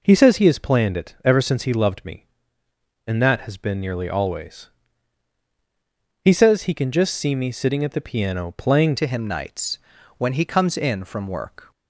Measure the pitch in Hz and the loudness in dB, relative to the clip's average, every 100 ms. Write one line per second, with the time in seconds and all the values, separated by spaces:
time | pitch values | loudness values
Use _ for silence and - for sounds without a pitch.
0 | - 196 269 208 196 - - 127 107 87 | 6 8 8 6 2 2 0 2 2 -2
1 | - - 127 131 - 131 - 113 104 95 | -8 -2 2 2 2 -2 -2 0 0 -2
2 | - - _ _ _ _ _ _ _ _ | -14 -18 _ _ _ _ _ _ _ _
3 | - 113 131 120 - 98 104 98 95 90 | -6 0 0 0 -6 -8 -6 -4 -6 -6
4 | 90 98 98 82 78 - - _ _ _ | -4 -2 -2 -6 -12 -20 -20 _ _ _
5 | _ _ _ _ _ _ _ _ _ _ | _ _ _ _ _ _ _ _ _ _
6 | _ _ 190 185 226 214 - 160 131 147 | _ _ 2 6 4 4 -2 -4 -2 0
7 | 190 - 147 135 127 120 131 143 147 151 | -2 -2 -4 -2 -4 -2 -2 -2 -4 -6
8 | - 117 98 90 87 - 127 143 160 139 | -6 -4 -2 -4 -6 -6 0 2 2 0
9 | 147 123 110 82 67 - - - _ _ | -4 -4 -6 -8 -8 -10 -10 -10 _ _
10 | _ _ 123 131 170 190 180 - 143 101 | _ _ -4 -2 0 0 0 -2 -4 -4
11 | 95 110 98 87 - - - _ | -8 -10 -8 -8 -10 -16 -20 _